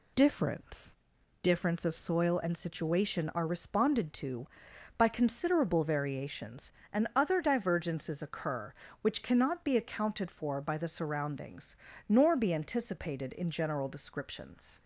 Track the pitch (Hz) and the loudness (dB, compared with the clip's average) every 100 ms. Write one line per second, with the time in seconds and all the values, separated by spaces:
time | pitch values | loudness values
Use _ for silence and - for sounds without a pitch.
0 | _ - 285 - 147 - - - - - | _ 6 6 6 -2 -2 -10 -16 -16 -20
1 | _ _ _ _ 180 175 180 170 170 - | _ _ _ _ 2 4 2 0 -2 -2
2 | - 170 170 175 - 170 165 - 160 175 | 0 2 4 2 0 -4 -6 -4 0 2
3 | 208 180 156 170 160 170 - 202 269 262 | 2 -2 -2 -2 -2 -4 -2 2 2 2
4 | 156 - 139 123 139 - - - - - | -2 -6 -6 -6 -8 -16 -20 -20 -20 2
5 | 226 233 233 - 349 349 208 170 156 147 | 2 4 0 2 2 2 4 2 2 0
6 | 139 135 143 - 107 113 - - - 208 | 0 -4 -6 -8 -10 -12 -16 -18 -6 -4
7 | 226 - 262 370 311 269 185 170 170 160 | 0 2 2 2 2 2 2 2 0 -4
8 | - 147 147 - 156 123 104 - - - | -4 -6 -8 -6 -4 -4 -6 -14 -20 -2
9 | 220 - - 247 262 349 - 247 - - | -2 -2 2 4 4 0 2 0 0 -2
10 | 214 208 180 - 151 139 147 156 165 - | -2 -2 -6 -4 -4 -2 -2 -2 -4 -4
11 | 156 147 147 143 - 87 - - - - | -4 -2 -2 -4 -10 -14 -16 -18 -20 -20
12 | - 220 311 311 214 156 156 240 233 180 | 4 6 8 4 2 0 -2 -4 -4 -6
13 | 170 135 131 - 170 156 156 147 135 143 | -6 -6 -6 -4 -4 -2 -2 -2 -4 -6
14 | - - 139 - - - - - | -8 -8 -8 -12 -14 -14 -14 -14